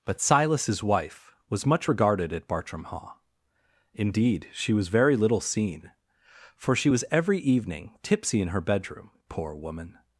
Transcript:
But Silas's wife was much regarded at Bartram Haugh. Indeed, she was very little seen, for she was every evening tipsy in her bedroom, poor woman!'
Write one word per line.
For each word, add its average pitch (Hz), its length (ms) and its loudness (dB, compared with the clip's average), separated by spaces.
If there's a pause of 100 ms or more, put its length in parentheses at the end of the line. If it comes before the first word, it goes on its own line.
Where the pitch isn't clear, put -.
But - 160 -4
Silas's 147 640 2
wife 98 500 -2 (160)
was 104 160 -4
much 156 240 2
regarded 104 460 2
at 82 140 -8
Bartram 82 380 -8
Haugh. - 280 -12 (800)
Indeed, 107 600 0
she - 200 -2
was 101 160 2
very 127 260 4
little 107 260 2
seen, 92 500 -4 (640)
for - 200 0
she - 140 2
was 127 220 2
every 170 300 2
evening 107 640 -2
tipsy 117 400 0
in 90 60 -2
her 90 120 -2
bedroom, - 520 -4 (160)
poor 78 260 -6
woman!' 80 440 -12 (220)